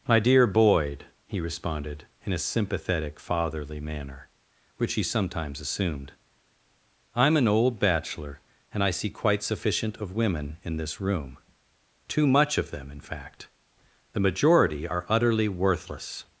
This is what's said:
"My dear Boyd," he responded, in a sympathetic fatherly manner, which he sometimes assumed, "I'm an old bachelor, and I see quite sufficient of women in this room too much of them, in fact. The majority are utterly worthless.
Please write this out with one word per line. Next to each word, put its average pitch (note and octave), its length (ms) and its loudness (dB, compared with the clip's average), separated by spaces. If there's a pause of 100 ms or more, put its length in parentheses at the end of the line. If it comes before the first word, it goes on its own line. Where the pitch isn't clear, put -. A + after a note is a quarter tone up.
"My A#2 120 6
dear B2+ 280 6
Boyd," F2+ 580 4 (220)
he G2 120 -6
responded, D#2 680 -6 (180)
in G2 80 -2
a E2+ 60 -2
sympathetic E2+ 800 -4
fatherly D2+ 600 -4
manner, D2 500 -8 (480)
which A#2 180 -2
he G#2 80 0
sometimes E2 560 -2
assumed, D2+ 540 -4 (1000)
"I'm D3 220 4
an C3 100 4
old A2 300 2
bachelor, D#2+ 640 -2 (320)
and G2+ 100 -2
I G2 60 2
see F#2+ 220 -4
quite G#2 320 0
sufficient G#2+ 540 -2
of F2+ 160 -8
women E2+ 500 -2
in E2 140 -4
this D#2 220 -6
room E2 380 -2 (720)
too D3+ 180 2
much C#3+ 320 4
of E2 140 -2
them, C#2 180 -10
in C#2+ 100 -12
fact. - 480 -12 (680)
The G#2+ 60 -2
majority G2 680 4
are F2 200 -4
utterly A2+ 400 2
worthless. F#2 760 -2 (140)